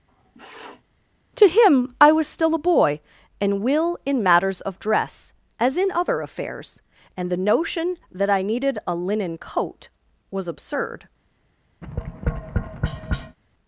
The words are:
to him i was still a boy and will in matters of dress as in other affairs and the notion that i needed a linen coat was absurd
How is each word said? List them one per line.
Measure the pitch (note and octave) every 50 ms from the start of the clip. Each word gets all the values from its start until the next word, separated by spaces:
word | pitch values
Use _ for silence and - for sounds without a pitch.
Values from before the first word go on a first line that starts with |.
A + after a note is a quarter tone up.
| _ _ _ _ _ _ _ - - - - - - - - _ _ _ _ _ _ _ _ _ _ _ _
to | - G#4 F4
him | D#4+ G#4 A#4+ F#4 C#4+ B3+ B3 - - -
i | D4 D4+
was | D#4 D#4+ D4+ -
still | - - E4 D#4+ D#4
a | D#4 -
boy | F4 F4 C4+ F3+ D3 D3+ D#3 _ _ _ - _ _ _ _
and | G3+ G3+ G3+ G3
will | G3+ B3+ C#4+ D#4 E4 E4+ F4 - _
in | C#4 C#4+ B3+
matters | G3+ F#3 E3+ F3 F#3 F#3+ F#3+ -
of | - G3+ F#3 _
dress | - G#3+ G#3+ D#3 A#2+ C#3 - - - - _ _ _ _ _ -
as | A#3 C4 C4
in | E4+ G4 G4
other | - E4+ F4+ - F3 D3+
affairs | D#3 - - - D#3 A#2 B2+ B2 - - - - _ _ _ _ - _ _
and | - F3+ F3+
the | F3+
notion | F3+ F#3 G#3 A3 C#4+ E4+ - - E4+ E4 F4+ F4+ - _ _
that | - F#3 G3 G3
i | G3+ F#3+
needed | F#3+ G3+ A3+ B3 C4 C#4 A#3+ - _
a | - F3
linen | E3+ F3+ F#3 G#3 G#3+ G3 E3+ E3 -
coat | - - - B3 G3+ - - _ - - _ _ _ _ _ _ _ _
was | - G3 F3+
absurd | E3+ D#3+ - - - D4 C#4 E3+ - - - - _ _ _ _ _ _ _ _ _ _ _ _ _ _ _ - - - - - - - - - - - - - - - - - - - - - - - - - - - - - - - _ _ _ _ _ _